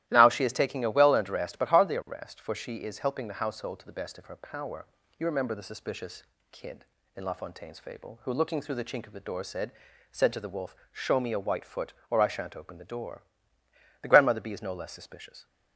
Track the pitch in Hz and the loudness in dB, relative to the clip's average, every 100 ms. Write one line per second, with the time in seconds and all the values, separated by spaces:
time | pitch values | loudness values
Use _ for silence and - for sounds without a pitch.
0 | _ - 120 - 127 - 139 135 117 123 | _ 8 8 8 0 2 0 0 0 6
1 | 147 127 98 92 87 - 127 165 190 127 | 6 6 2 -2 -4 -4 4 4 4 0
2 | - - - - - 104 - 113 107 101 | -4 -12 -12 -12 -6 -6 -6 -8 -8 -4
3 | 139 139 110 98 110 - 92 92 - 87 | -4 -4 -8 -4 -4 -4 -8 -8 -10 -10
4 | 90 - - 87 - 147 139 78 - _ | -10 -12 -16 -16 -12 -10 -8 -10 -14 _
5 | _ _ 165 147 127 104 - 110 - 101 | _ _ -2 0 -2 -4 -8 -10 -8 -8
6 | 92 - _ _ _ - - - _ _ | -10 -12 _ _ _ -16 -14 -14 _ _
7 | _ - 95 90 90 87 80 82 - 101 | _ -8 -6 -6 -8 -10 -14 -14 -14 -12
8 | 95 117 - 127 160 156 135 123 113 123 | -14 -10 -6 -2 -2 -2 -4 -6 -4 -8
9 | 107 101 104 92 95 90 110 - - - | -8 -12 -6 -6 -6 -6 -6 -8 -20 -20
10 | _ - 123 117 98 95 92 - _ - | _ 2 2 2 -6 -8 -8 -14 _ -8
11 | - 135 123 107 98 90 - - 82 - | 0 2 2 -2 0 -2 -2 -6 -6 -10
12 | _ 117 104 - 87 - 78 85 90 120 | _ 2 2 2 -8 -10 -14 -16 -10 -10
13 | 98 - _ _ _ _ _ _ _ _ | -10 -12 _ _ _ _ _ _ _ _
14 | 127 147 135 110 107 101 101 92 80 - | 8 8 8 2 -2 -6 -6 -6 -8 -12
15 | - 87 - - _ _ _ | -16 -16 -18 -20 _ _ _